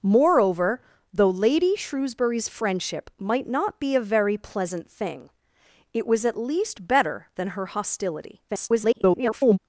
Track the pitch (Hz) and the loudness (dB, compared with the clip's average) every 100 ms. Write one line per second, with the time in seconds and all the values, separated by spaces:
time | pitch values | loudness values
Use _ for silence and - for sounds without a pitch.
0 | 196 220 311 330 196 175 180 247 _ _ | 4 4 6 4 2 2 -2 -2 _ _
1 | _ 190 196 185 214 311 359 415 - 269 | _ 2 2 4 2 2 0 -2 -4 -4
2 | 269 233 240 233 - - 214 185 - 156 | -6 -2 -2 -2 -6 -4 -2 -2 -4 -10
3 | - _ 190 254 - 262 403 - 277 262 | -12 _ -4 -4 -2 -4 -4 -4 -2 0
4 | 208 220 202 208 - 202 180 175 - _ | 2 0 2 -2 -6 -6 -6 -6 -12 _
5 | 190 139 147 _ _ _ _ _ _ 226 | -8 -8 -18 _ _ _ _ _ _ -6
6 | 233 226 233 214 240 330 440 - 175 269 | 0 2 2 -2 -4 -2 -4 -8 0 2
7 | 175 107 - - 180 175 185 208 202 - | 2 -4 -12 -8 -6 -6 -6 -6 -6 -4
8 | 190 151 - - _ 202 - 226 220 - | -6 -6 -12 -20 _ -10 -2 0 2 2
9 | 190 180 240 - 254 196 | 2 2 0 2 4 4